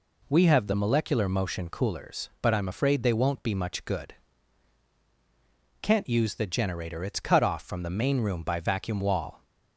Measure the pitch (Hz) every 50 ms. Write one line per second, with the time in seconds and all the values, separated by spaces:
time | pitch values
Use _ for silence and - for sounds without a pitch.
0 | _ _ _ _ _ - 135 165 185 170 156 127 107 104 113 101 101 104 123 151
1 | - - 147 120 101 95 95 98 95 90 - - 90 82 - - 135 113 90 71
2 | - - - - - - _ _ - 120 110 104 98 95 - - 143 139 143 135
3 | 110 123 117 110 123 139 139 - _ 117 101 95 90 90 - - - - 101 82
4 | 85 - - _ _ _ _ _ _ _ _ _ _ _ _ _ _ _ _ _
5 | _ _ _ _ _ _ _ _ _ _ _ _ _ _ _ _ - - 214 208
6 | - - 120 117 113 107 - - 110 90 - - 110 95 87 85 82 82 82 82
7 | 90 104 - - - - 185 151 120 98 85 80 - - 98 90 87 85 90 101
8 | 120 139 139 127 113 104 92 82 80 - 87 85 82 110 95 95 - - 107 101
9 | 98 98 95 85 82 92 - - _ _ _ _ _ _ _